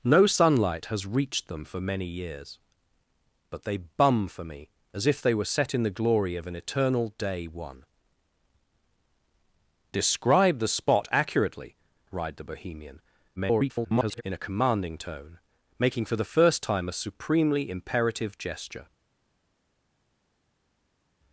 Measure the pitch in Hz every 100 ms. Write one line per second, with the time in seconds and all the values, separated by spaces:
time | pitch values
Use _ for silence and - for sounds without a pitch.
0 | 123 160 202 - 165 135 98 82 - 107
1 | 95 120 139 - - 82 76 92 92 95
2 | 90 87 87 71 71 - _ _ _ _
3 | _ _ _ _ _ 113 - 101 85 -
4 | 139 117 95 - 82 73 76 _ _ 101
5 | 123 139 127 110 98 - 135 127 110 92
6 | 113 110 95 87 82 87 - 139 131 127
7 | 113 - 101 90 85 82 78 65 _ _
8 | _ _ _ _ _ _ _ _ _ _
9 | _ _ _ _ _ _ _ _ _ 101
10 | - - 120 156 190 135 110 - - 113
11 | - 131 151 139 98 - 67 _ _ _
12 | _ 92 80 73 78 78 92 78 73 69
13 | _ _ _ 92 95 113 135 - 113 113
14 | 113 98 95 90 - 98 131 107 90 80
15 | - 76 76 87 _ _ _ _ 127 123
16 | 107 110 104 - 170 - - 98 90 -
17 | 104 _ - 160 156 143 104 92 - 123
18 | 117 - 107 - 87 80 - - - _
19 | _ _ _ _ _ _ _ _ _ _
20 | _ _ _ _ _ _ _ _ _ _
21 | _ _ _